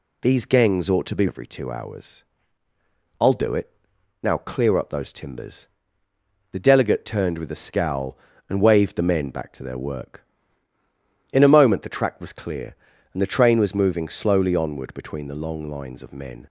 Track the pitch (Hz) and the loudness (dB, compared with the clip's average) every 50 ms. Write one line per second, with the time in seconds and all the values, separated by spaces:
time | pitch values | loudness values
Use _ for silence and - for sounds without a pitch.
0 | _ _ _ _ - 127 135 127 - _ - 127 120 104 95 92 85 87 95 87 | _ _ _ _ 0 2 2 2 2 _ 4 4 4 4 2 0 0 0 0 0
1 | - - - 85 101 90 - - 60 - - - 69 64 60 58 53 50 50 50 | 0 -2 -2 -2 -2 -2 -4 -8 -14 -12 -10 -10 -8 -8 -8 -8 -10 -12 -14 -16
2 | - - - - _ _ _ _ _ _ _ _ _ _ _ _ _ _ _ _ | -16 -18 -20 -20 _ _ _ _ _ _ _ _ _ _ _ _ _ _ _ _
3 | _ _ _ _ 113 127 127 - - 55 62 85 - _ _ _ _ _ _ _ | _ _ _ _ 2 2 4 2 -2 -2 -2 -4 -6 _ _ _ _ _ _ _
4 | _ _ _ _ - 107 85 78 - - - - 120 113 98 85 - _ - 73 | _ _ _ _ -2 0 0 0 -4 -8 -2 0 2 2 2 2 -2 _ -6 -6
5 | 67 - - - - 71 65 58 55 52 - - - _ _ _ _ _ _ _ | -6 -8 -10 -10 -12 -10 -12 -12 -12 -12 -14 -16 -18 _ _ _ _ _ _ _
6 | _ _ _ _ _ _ _ _ _ _ - 95 90 135 135 135 120 98 101 - | _ _ _ _ _ _ _ _ _ _ -10 2 4 6 6 6 6 2 0 0
7 | _ - - 107 95 90 85 80 82 73 78 - - - - 104 87 78 71 67 | _ -4 -2 0 0 0 -2 -4 -6 -6 -4 -4 -4 -2 -2 -2 -2 0 -2 -4
8 | 67 67 - _ _ _ _ _ _ _ 95 101 101 113 110 104 104 95 - - | -4 -6 -10 _ _ _ _ _ _ _ -2 4 6 6 6 6 4 2 0 -2
9 | 85 87 87 80 71 69 - 69 - - - - 65 65 64 64 65 71 69 64 | 0 0 0 0 -2 -4 -6 -10 -12 -12 -14 -12 -10 -8 -8 -6 -6 -6 -6 -8
10 | - _ - - _ _ _ _ _ _ _ _ _ _ _ _ _ _ _ _ | -10 _ -18 -20 _ _ _ _ _ _ _ _ _ _ _ _ _ _ _ _
11 | _ _ _ _ _ _ - 135 143 139 147 151 143 120 101 - - - - - | _ _ _ _ _ _ 4 6 6 8 8 8 6 6 2 0 -4 -8 -6 -4
12 | 117 - - _ 87 - - - - 85 78 69 60 53 - _ _ _ _ _ | -4 -4 -4 _ -14 -14 -14 -12 -10 -8 -8 -8 -10 -12 -14 _ _ _ _ _
13 | _ _ _ 95 98 - - - 123 120 117 113 107 95 - 101 98 95 82 87 | _ _ _ -2 -2 0 2 4 4 4 6 4 2 0 2 0 0 0 0 -2
14 | 80 85 - - - 107 101 95 95 92 90 85 82 78 73 69 65 - - 69 | -4 -2 -4 -2 0 2 2 2 2 2 0 0 -2 -2 -4 -8 -10 -10 -10 -14
15 | - - - 76 73 69 71 73 78 80 80 78 76 76 73 71 69 65 64 62 | -12 -10 -10 -10 -8 -8 -8 -8 -6 -6 -6 -6 -8 -8 -8 -8 -10 -10 -12 -14
16 | 65 - 71 69 69 65 62 57 - _ | -16 -14 -12 -12 -12 -12 -12 -14 -18 _